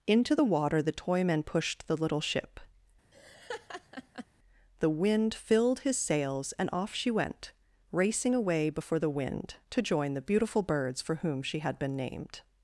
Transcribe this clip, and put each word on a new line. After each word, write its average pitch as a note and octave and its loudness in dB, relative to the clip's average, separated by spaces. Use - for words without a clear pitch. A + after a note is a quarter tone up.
Into A#3+ 6
the D4+ 4
water D#3 2
the D#3 0
Toyman F3+ 0
pushed - -4
the D#3+ 2
little D#3 0
ship. - -6
The D#3+ 4
wind G#3+ 2
filled A#3+ 2
his C4 0
sails C#3 -2
and F3+ 0
off F#3 -4
she - -2
went, - -4
racing G#3+ 2
away E3+ 2
before D#3+ -2
the D#3 2
wind - -4
to - 0
join C#3+ 0
the C3+ -4
beautiful G#3+ 2
birds C#3 -2
for D#3+ -2
whom C#3+ -2
she - -6
had D3 -2
been C3+ -4
named. - -8